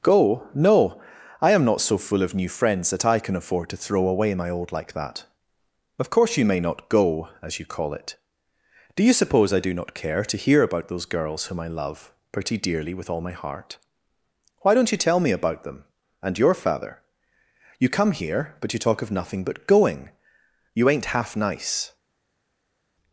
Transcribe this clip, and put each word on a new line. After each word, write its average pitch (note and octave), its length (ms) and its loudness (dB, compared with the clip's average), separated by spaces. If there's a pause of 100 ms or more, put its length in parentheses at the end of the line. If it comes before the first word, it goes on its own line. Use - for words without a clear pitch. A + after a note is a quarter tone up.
"Go? A#2+ 520 4
no! D3+ 480 4 (400)
I E3 100 4
am F#3 140 4
not A2 160 2
so - 160 2
full F#2+ 260 0
of F2+ 100 -2
new F#2 160 -2
friends G2 400 0
that F#2+ 160 -2
I A#2 140 4
can G2 160 -4
afford F2 340 -4
to G2 80 -8
throw F#2+ 300 -2
away G2 260 0
my F2 160 -4
old F2 220 -6
like D#2+ 220 -8
that. C#2+ 320 -10 (760)
Of - 100 -4
course A3+ 280 2
you B2+ 80 4
may F#2+ 140 2
not E2+ 300 -4
go, E2 400 2 (120)
as D#2+ 180 -10
you E2 60 -12
call D2+ 280 -6
it! - 220 -14 (800)
Do F#3+ 80 2
you B3 100 6
suppose G#2+ 400 4
I F#2+ 60 2
do F#2 140 -2
not F2 200 -8
care E2+ 320 -4
to - 120 -4
hear C#3 260 4
about F2 240 -2
those F2 180 -8
girls D#2+ 400 -6
whom F2+ 140 -8
I E2 80 -8
love, D#2 440 -8 (200)
pretty G#2 260 -6
dearly E2+ 360 -4
with F#2 160 -10
all E2+ 120 -6
my F2+ 100 -8
heart? - 460 -12 (840)
Why G3 120 4
don't A#3+ 180 4
you G#3 60 0
tell E3+ 220 2
me D#3 120 2
about E2 320 -2
them, C#2 220 -14 (360)
and F#2 160 -4
your D3 180 4
father? - 460 -4 (760)
You B2+ 100 2
come G#3 220 2
here, F#2+ 480 -4
but - 140 -6
you A2+ 60 -4
talk A2 220 0
of A2 100 -6
nothing F#2+ 320 -4
but - 240 -8
going. G#2+ 420 4 (640)
You A#2+ 160 4
ain't C#3+ 240 -2
half A#2+ 220 -4
nice." - 560 -4 (1200)